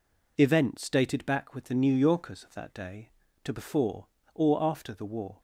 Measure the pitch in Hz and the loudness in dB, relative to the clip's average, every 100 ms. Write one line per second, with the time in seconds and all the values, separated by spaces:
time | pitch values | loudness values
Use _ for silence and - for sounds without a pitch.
0 | _ _ _ - 139 160 131 - - 139 | _ _ _ 2 4 6 2 -4 -2 0
1 | 131 131 - 139 - 131 - 127 135 131 | 0 -2 -4 -4 -6 -16 -4 0 2 4
2 | 143 170 - 95 - - - - 92 101 | 2 2 -4 -16 -14 -14 -14 -12 -12 -14
3 | 113 _ _ _ - 113 - 156 113 98 | -20 _ _ _ -10 -10 -2 0 0 -4
4 | - _ _ - 156 147 156 156 - 107 | -16 _ _ 0 2 4 0 -4 -12 -12
5 | 104 110 95 98 | -8 -8 -10 -12